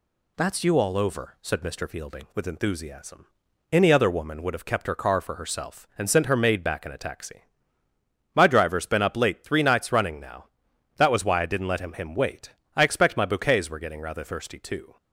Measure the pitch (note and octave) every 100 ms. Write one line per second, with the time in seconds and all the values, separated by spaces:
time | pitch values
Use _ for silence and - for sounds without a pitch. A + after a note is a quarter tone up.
0 | _ _ _ - F3 - E3+ D#3 G2+ F#2+
1 | G2+ D#2 B1+ _ - E2 E2 - D#2+ E2+
2 | D2+ C#2 C2+ - F#2 D#2 G#2 E2+ - C#2
3 | - - - _ _ _ _ E3 F#3 C#3+
4 | G#2+ E2+ D2+ D#2 F2+ E2+ - G#2+ - E2+
5 | G#2 F#2+ - D2+ E2 - D2+ - _ -
6 | G2+ D#3+ C3+ C3 A#2 G#2+ E2 D2+ D#2 C#2
7 | - - - - _ _ _ _ _ _
8 | _ _ _ - F3+ A#2+ F2 F2 - G#2+
9 | G2+ A#2 A#2 - - D3+ C#3+ A#2+ - A#2+
10 | F#2 D2+ C2+ B1 - _ _ _ _ -
11 | D3 A#2 G2 F2 E2 F#2+ F#2 F2+ F2 -
12 | D#2+ F2+ B2+ - - _ _ - D3+ -
13 | E3+ - G2 G2+ - A#2 D#2 D#2 D#2+ D2+
14 | D#2+ D#2 D2 E2 - - - G2 - _
15 | _